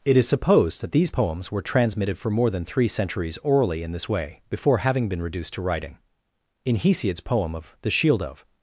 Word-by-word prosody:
It 135 -2 +4
is 125 - +6
supposed 80 - +3
that - - -8
these 165 +3 +3
poems 90 - -3
were 100 -1 -3
transmitted 105 - 0
for 110 - -4
more 120 +3 +2
than 95 -5 -4
three 120 +8 +1
centuries 90 -6 -1
orally 130 - +1
in 85 - -8
this 85 0 -4
way, - - -4
before - - +2
having 130 -4 0
been 90 -3 -4
reduced 85 -1 -7
to - - -7
writing. 90 -3 -4 0.7
In 120 -3 +1
Hesiod's 110 - +2
poem 90 -4 -2
of 80 0 -12
"The - - -2
Shield - - +4
of - - -11
100 Hz, 210 wpm, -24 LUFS, 85-125 Hz, 0.7 s, is